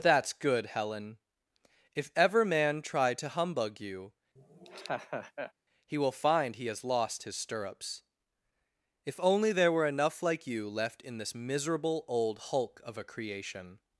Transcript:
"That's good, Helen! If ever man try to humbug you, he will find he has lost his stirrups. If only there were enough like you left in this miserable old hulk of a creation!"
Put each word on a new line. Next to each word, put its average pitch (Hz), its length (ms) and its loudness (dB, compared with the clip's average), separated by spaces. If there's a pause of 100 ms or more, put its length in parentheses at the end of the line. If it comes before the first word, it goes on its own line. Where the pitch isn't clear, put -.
"That's 151 320 4
good, 123 320 2
Helen! 107 540 -6 (720)
If 143 220 -4
ever 196 280 6
man 156 380 4
try 131 320 2
to 139 160 -6
humbug 135 500 -2
you, 98 340 -10 (1700)
he 151 120 -4
will 139 120 2
find 147 460 2
he 120 80 -10
has 110 180 -6
lost 123 420 0
his 104 120 -8
stirrups. - 680 -8 (1000)
If 143 160 -10
only 202 320 4
there 175 200 6
were 160 140 4
enough 143 360 0
like 165 240 0
you 113 240 -2
left 110 320 -4
in 123 160 -10
this 107 160 -8
miserable 147 760 -2
old 113 300 2
hulk - 460 -2
of 113 120 -10
a 110 80 -8
creation!" 98 760 -10 (200)